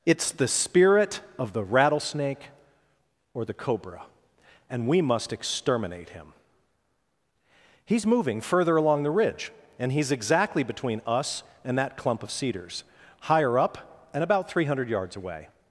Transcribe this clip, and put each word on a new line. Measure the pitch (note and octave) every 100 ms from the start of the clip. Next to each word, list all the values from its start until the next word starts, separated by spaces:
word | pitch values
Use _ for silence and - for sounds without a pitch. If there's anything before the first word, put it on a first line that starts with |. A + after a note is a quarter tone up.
"It's | - D#3+ -
the | - B2+
spirit | - - F3+ F#3+ G3+ G3+ - - -
of | A#2+
the | A2
rattlesnake | F#2+ B2 D3 D3+ - D3 C#3 C3+ - - _ _ _ _ _ _ _
or | A#2+
the | A2
cobra, | G#2 - A2 F#2 F2 - _ _ _ _ - _
and | B2 A#2
we | F3+
must | D3 A2+ -
exterminate | A2 - - - B2 F#2+ F2 E2+
him. | F2 D#2 _ _ _ _ _ _ _ _ _ _ _ _ _ _ _
He's | - A3+
moving | G#3 A#3+ D3+ G#2+
further | - F3+ E3+ D#3+
along | D#3 D3
the | D3
ridge, | F3+ F3+ - - - - -
and | B2+
he's | C#3 C3+
exactly | C3+ G#2+ D#3+ G3+ F3
between | B2 A2+ B2+ A2
us | - A#2+ C#3+ - - _
and | B2+ B2+
that | C3+ -
clump | C3 A2+
of | B2
cedars, | - C3+ G2 F2 - - - - _
higher | - D#3+ C#3 B2
up | F3+ - - - -
and | C#3+
about | E3+ G3+ F3+
three | F3
hundred | D3 C3+ A#2+
yards | G#2+ F#2
away. | G2+ F2+ D#2+ D2+ _ _